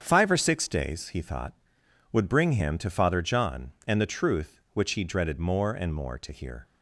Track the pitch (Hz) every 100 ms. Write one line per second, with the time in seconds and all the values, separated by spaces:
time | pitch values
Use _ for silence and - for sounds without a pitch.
0 | - 170 208 208 - 160 - 82 69 76
1 | - 87 - 65 62 _ _ _ _ _
2 | _ 113 95 135 170 123 76 78 98 -
3 | 90 90 82 120 101 64 64 _ - 104
4 | 107 - 175 87 78 _ _ - 101 -
5 | 87 95 82 71 85 95 101 110 87 76
6 | 65 62 - 73 65 60 - _